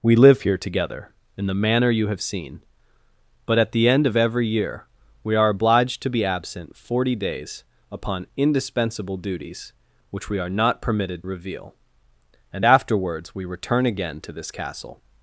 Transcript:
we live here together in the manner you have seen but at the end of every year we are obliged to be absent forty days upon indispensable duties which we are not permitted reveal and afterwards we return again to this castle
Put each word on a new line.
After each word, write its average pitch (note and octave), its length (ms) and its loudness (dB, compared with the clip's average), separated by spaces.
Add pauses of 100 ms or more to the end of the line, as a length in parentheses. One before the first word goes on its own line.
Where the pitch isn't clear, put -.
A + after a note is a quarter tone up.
we A#2 120 6
live C3 260 8
here G2 160 0
together F2+ 540 -6 (260)
in G2+ 80 -4
the F#2+ 80 -2
manner A2+ 380 2
you A2 160 0
have G2+ 160 -4
seen D#2 400 -10 (840)
but A2+ 140 2
at A2 120 2
the A#2 160 2
end C3+ 200 4
of A2 100 0
every A#2 300 0
year G#2 380 -4 (380)
we A2 120 0
are A2 140 4
obliged A2+ 520 2
to C3+ 80 -2
be A#2+ 160 0
absent F2+ 500 -8
forty B2 400 -2
days F2 480 -6 (280)
upon F#2+ 340 -6 (100)
indispensable A#2 840 -2
duties F2+ 560 -10 (360)
which - 180 -10
we G2+ 120 -4
are F2+ 100 -4
not G#2+ 320 0
permitted F#2 420 -2
reveal F#2 540 -10 (760)
and G2 140 0
afterwards F#2+ 720 2
we F#2+ 100 -8
return A#2+ 420 -2
again F2+ 360 -4
to - 100 -14
this D#2 180 -12
castle - 520 -12 (200)